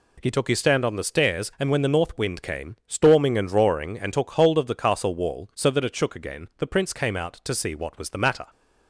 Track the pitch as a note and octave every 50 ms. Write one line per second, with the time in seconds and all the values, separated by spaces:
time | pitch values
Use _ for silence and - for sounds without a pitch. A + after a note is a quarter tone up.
0 | _ _ _ - - C3 - C3+ A2+ - A#2 - - D#3 C#3 C3 B2 A#2 G#2+ G2
1 | - - _ D#3+ D3 A2 E2+ E2+ A2 - _ _ C#3 C#3 C#3+ C#3+ C#3 C3+ C#3+ D#3
2 | E3 - - - G#2+ G2 F2+ - - - D#2 C2+ C#2 D#2+ A2+ _ _ _ - -
3 | - D#3 D#3 D3+ C#3+ C3+ A#2+ G#2+ G2 F2+ F#2+ G#2 A2 G#2 E2+ D2+ D2+ E2+ G#2 -
4 | G2 G2+ - C#3 C#3 - - - D#3+ D#3+ D#3 D#3 C3 B2 C3 - - A2+ G2+ -
5 | - G2 F2 E2+ F2+ E2 C2 B1+ F2+ - _ - - C#3+ C3 C#3 C3 A#2 - -
6 | D#3+ - - F2 D2+ C#2 C#2 D2 E2 - _ _ D3 - - F#3 F#3+ - - -
7 | C#3 A#2 G2+ F2+ F2 F2 - - _ - C3 - - F#2 D2+ D2+ E2 D#2+ - -
8 | - - - G2+ B2 C3 - - - - _ _ _ _ _ _ _